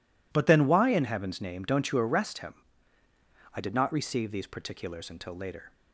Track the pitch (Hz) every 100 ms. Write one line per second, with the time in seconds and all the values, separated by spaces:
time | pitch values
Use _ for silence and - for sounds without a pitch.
0 | _ _ _ 151 143 156 139 180 254 208
1 | 117 107 98 - 95 90 95 139 135 131
2 | 113 165 214 - 82 - _ _ _ _
3 | _ _ _ _ - - 98 117 139 156
4 | - 127 110 104 - - - - 92 85
5 | - 82 - 87 95 82 - _ _